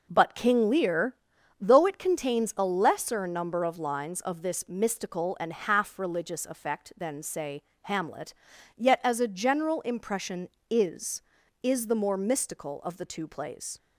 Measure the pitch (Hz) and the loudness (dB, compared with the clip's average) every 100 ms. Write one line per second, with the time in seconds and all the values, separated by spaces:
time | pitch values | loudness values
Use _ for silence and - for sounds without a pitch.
0 | _ 180 156 - 240 247 214 294 220 160 | _ 4 4 4 2 4 4 4 2 2
1 | 226 - _ _ _ _ 190 262 381 - | 0 -2 _ _ _ _ 8 8 8 0
2 | 370 349 262 233 226 - 190 180 233 403 | 0 0 2 0 0 0 0 4 4 4
3 | - 220 180 175 175 175 170 170 151 143 | -2 -4 -2 -4 -2 -2 -2 -2 -4 -4
4 | 147 180 - 170 180 175 - 180 226 - | -4 -6 -6 -4 -4 -4 -6 0 0 0
5 | - 175 175 - 165 160 - 208 208 - | -6 -4 -4 -4 -8 -8 0 2 0 -6
6 | 190 170 165 - - 160 151 147 - - | -4 -4 -4 -8 -8 -8 -6 -6 -8 -10
7 | 170 147 156 170 151 143 _ _ - 196 | -8 -8 -8 -6 -6 -8 _ _ -4 -4
8 | 165 - - - _ - - - 247 254 | -4 -10 -14 -16 _ -20 -20 0 4 4
9 | 247 233 240 185 240 285 311 320 240 240 | 4 0 -2 0 0 2 0 -2 -4 -6
10 | - 196 - 180 180 _ _ 233 185 - | -4 -6 -6 -8 -10 _ _ 2 2 -2
11 | - - _ _ _ _ 247 262 220 233 | -10 -10 _ _ _ _ -2 0 0 0
12 | 202 190 196 269 - 175 143 143 - 175 | 0 0 0 0 -2 -8 -10 -8 -8 -8
13 | 175 - 156 - 143 - - - _ | -10 -8 -10 -8 -10 -10 -12 -14 _